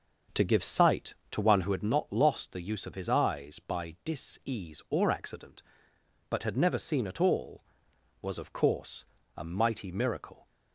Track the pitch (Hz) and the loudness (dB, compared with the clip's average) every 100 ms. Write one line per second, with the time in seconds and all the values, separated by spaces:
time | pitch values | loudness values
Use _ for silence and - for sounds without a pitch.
0 | _ _ _ - 92 107 - - 170 85 | _ _ _ 0 4 4 2 4 6 4
1 | - - _ - 104 98 90 92 107 139 | -4 -14 _ 0 4 4 4 0 2 0
2 | - 107 147 - - 92 90 107 - 98 | 0 2 2 2 -8 -8 -4 -4 -4 -6
3 | 92 131 123 76 71 - - 90 85 82 | 0 2 2 0 -8 -14 -4 -4 -4 -8
4 | - 151 - - - 120 82 78 - 156 | -6 -4 -4 -6 -6 -6 -6 -12 -2 2
5 | 196 98 - - - - _ _ _ _ | 2 0 -4 -10 -12 -20 _ _ _ _
6 | _ _ _ 113 113 107 170 131 - 143 | _ _ _ -2 -2 0 0 2 0 0
7 | 101 - 185 113 65 - _ _ _ _ | -2 0 2 2 -4 -14 _ _ _ _
8 | _ _ 98 92 - - 143 80 - - | _ _ -6 -4 -6 2 2 2 -6 -12
9 | - _ _ - 82 92 117 110 95 92 | -14 _ _ -10 -6 0 0 0 -6 -2
10 | 127 87 - - _ _ _ | -2 -2 -8 -18 _ _ _